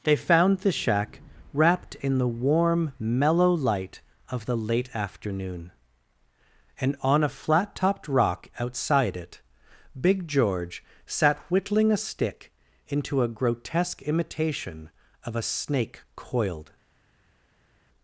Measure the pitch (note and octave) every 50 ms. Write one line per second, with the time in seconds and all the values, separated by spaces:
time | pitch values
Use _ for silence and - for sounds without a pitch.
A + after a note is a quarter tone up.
0 | _ D3+ D3+ C3 - - F3 E3 F3 G3 G3 - - G3+ - - - - G#2 G2+
1 | G#2+ - - - - - - - - - - C#3 D#3 E3 F3+ - - - - -
2 | - C#3 C3+ C3 B2 B2 A#2 A#2 B2 C#3 D3+ E3 E3+ E3+ E3+ E3+ E3 D3 C3 -
3 | A2 A2 A#2+ B2+ C#3+ D3+ E3 F3 F3+ F3+ F3+ E3 C#3 A#2+ G#2 F#2+ F#2+ F#2 - -
4 | _ _ _ _ _ - C3 A#2+ G#2+ - B2 A#2 A2 G#2+ A#2 A#2+ B2+ - - A2+
5 | G#2 G2 - - - G#2 G2 F#2+ F#2+ F#2 F2+ F2 E2+ F2 _ _ _ _ _ _
6 | _ _ _ _ _ _ _ _ _ _ _ _ _ _ _ - C3+ C3 C#3+ -
7 | - C3+ C#3+ D3+ D#3 C3+ - - - - D#3 E3+ G3+ - - - - F#3+ G3 -
8 | - - C3+ C3 A2 F#2 F2 - - - _ - A#2+ B2 - - - - D3+ C#3
9 | B2+ G2+ E2+ F#2 E2 - - - _ _ _ _ _ _ - - - - - C3
10 | C3 F3+ G3 F#3+ F3 D3+ C#3+ C#3 A#2+ G#2 F#2 F2 F2 F2 - - _ _ - -
11 | _ - - - D#3+ D3 D3 - - - F3 F#3+ F#3+ - G#3 G#3+ A3 A3 G#3+ -
12 | - - - - C3 G2+ - _ - - _ _ _ _ _ _ _ - C#3 D3
13 | C3+ - C#3+ C3+ B2 A#2 A2+ - C3 A#2+ A#2 A#2 _ - - E3+ F3+ - - -
14 | - D3+ D3+ E3 E3+ - - - D#3+ D#3+ C#3 - - - D#2+ D#2 D#2 D#2 _ _
15 | _ _ _ _ - B2 A2 A#2 A2 - - - - - D3 C3 A#2 - - -
16 | - _ _ - - - - B2 G#2+ F#2+ E2+ D#2 D2+ - _ _ _ _ _ _
17 | _ _ _ _ _ _ _ _ _ _ _ _ _ _ _ _ _ _ _ _